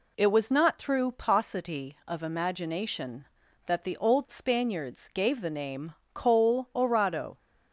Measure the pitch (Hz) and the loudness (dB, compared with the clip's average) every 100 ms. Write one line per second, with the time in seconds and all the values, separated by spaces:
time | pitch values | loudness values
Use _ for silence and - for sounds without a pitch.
0 | _ - 202 220 214 277 320 - - 269 | _ 2 4 4 4 4 4 2 -2 0
1 | 254 240 - 202 - 190 175 147 135 - | 0 -2 2 2 2 -8 -6 -6 -8 -12
2 | - 170 160 165 175 180 165 165 214 - | -8 -6 -4 -2 -2 -2 -4 -4 -4 -6
3 | 131 123 - _ _ _ - 175 185 - | -8 -10 -16 _ _ _ -4 -2 -2 -2
4 | 220 262 - - - 240 240 180 135 - | 2 2 0 -6 -2 0 0 -2 -6 -10
5 | - - 208 269 175 151 139 135 160 - | -10 -2 0 0 -4 -4 -6 -8 -10 -14
6 | _ - 247 226 226 247 254 254 247 226 | _ -2 2 4 4 2 -2 -2 0 2
7 | 196 160 127 - _ _ _ | 0 -2 -8 -12 _ _ _